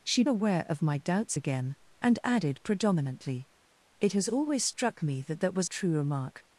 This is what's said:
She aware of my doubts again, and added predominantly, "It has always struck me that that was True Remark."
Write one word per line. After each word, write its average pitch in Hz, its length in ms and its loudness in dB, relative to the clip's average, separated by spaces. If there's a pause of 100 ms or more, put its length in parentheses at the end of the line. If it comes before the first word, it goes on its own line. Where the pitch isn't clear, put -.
She - 240 2
aware 202 420 2
of 156 120 -2
my 147 180 2
doubts 185 380 -2
again, 131 400 -2 (260)
and 240 220 4
added 180 400 0
predominantly, 139 840 0 (540)
"It 202 100 4
has 196 160 0
always 277 360 0
struck - 380 -2
me 139 200 -2
that 151 180 -6
that 185 140 0
was 185 160 0
True - 280 -2
Remark." 143 520 -2 (140)